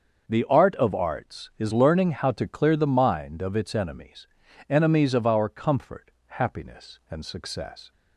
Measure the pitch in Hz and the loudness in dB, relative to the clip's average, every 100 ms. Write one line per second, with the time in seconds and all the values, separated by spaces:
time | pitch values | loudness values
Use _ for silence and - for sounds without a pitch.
0 | _ _ - 113 - 139 190 - 120 92 | _ _ -4 -2 4 4 4 2 0 0
1 | 85 65 - - - _ 110 110 135 175 | -4 -6 -12 -20 -20 _ -2 4 4 4
2 | 180 139 135 120 107 - 151 156 151 127 | 0 0 -4 -2 -6 0 0 2 2 2
3 | 127 82 73 80 92 107 - 113 90 - | 2 0 -8 -8 -4 -4 -4 -4 -4 -8
4 | - - - _ _ - - 143 160 156 | -16 -20 -20 _ _ -20 -2 2 4 4
5 | 143 123 113 110 107 - - 135 - - | 4 2 2 2 0 -2 -2 -2 -4 -18
6 | _ _ _ - 123 - 65 - - - | _ _ _ -4 -4 -4 -14 -18 -20 -20
7 | _ 82 78 - - - - - - _ | _ -12 -10 -12 -10 -10 -10 -14 -20 _
8 | _ | _